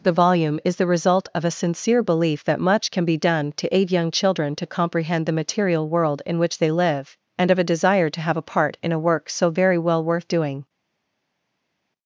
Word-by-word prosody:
The 185 -3 +2
volume 170 -4 +3
is 180 0 -1
the 190 - +1
result 180 +2 +2
of 175 - -2
a 170 - 0
sincere 180 +9 0
belief 165 -6 0
that 155 - +1
much 200 +4 +1
can 180 - -2
be 165 -2 0
done 155 -3 0
to - - -2
aid 190 -1 +2
young 170 -2 +1
children 160 -6 0
to 175 - -7
comprehend 170 -1 -2
the 170 - -1
material 160 -1 -1
world 160 -4 0
in 170 0 -3
which 170 0 0
they 160 -2 +1
live, 160 -5 -1 0.2
and 180 +1 +3
of 185 - +3
a - - +3
desire 175 +1 +2
to 165 0 -7
have 160 0 -1
a - - -3
part 155 -2 -1
in 170 -1 -2
a 160 - -1
work 160 -2 0
so 175 -2 0
very 185 +1 +2
well 165 -1 +1
worth 170 +2 -3
doing." 145 -5 -2
170 Hz, 215 wpm, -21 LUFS, 160-180 Hz, 0.2 s, volume